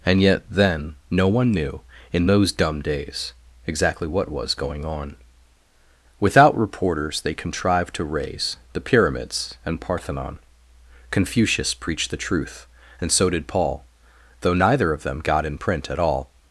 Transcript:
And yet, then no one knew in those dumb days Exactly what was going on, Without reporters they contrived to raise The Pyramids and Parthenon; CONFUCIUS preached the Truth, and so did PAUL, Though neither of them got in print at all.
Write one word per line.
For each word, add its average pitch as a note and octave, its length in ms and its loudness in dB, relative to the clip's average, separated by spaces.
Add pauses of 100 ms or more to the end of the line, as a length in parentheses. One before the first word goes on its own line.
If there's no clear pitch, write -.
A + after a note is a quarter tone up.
And F#2+ 160 4
yet, F#2+ 280 4
then E2 440 0 (160)
no F#2+ 180 4
one A#2+ 240 2
knew D2+ 300 -2 (300)
in F2 160 2
those G2+ 260 4
dumb D#2 300 0
days - 520 -6 (340)
Exactly E2 400 -2
what D#2 240 -2
was C2+ 240 -6
going D2 280 -6
on, D2 320 -6 (1040)
Without C3+ 380 6
reporters E2+ 640 -2
they D#2+ 140 -4
contrived F2 600 -2
to F2 80 -4
raise D2 520 -6 (160)
The - 80 -6
Pyramids C#2+ 760 0 (100)
and E2 140 -4
Parthenon; C#2 580 -6 (720)
CONFUCIUS - 640 0
preached - 360 -6
the - 60 -6
Truth, - 500 -4 (320)
and E2+ 140 -4
so F#2 160 2
did E2+ 180 -2
PAUL, D2+ 380 -2 (560)
Though - 140 2
neither F#2+ 360 4
of D2+ 120 -4
them C#2+ 180 -6
got D#2 240 0
in D#2 140 -6
print E2 340 -4
at - 80 -4
all. C#2+ 320 -2 (200)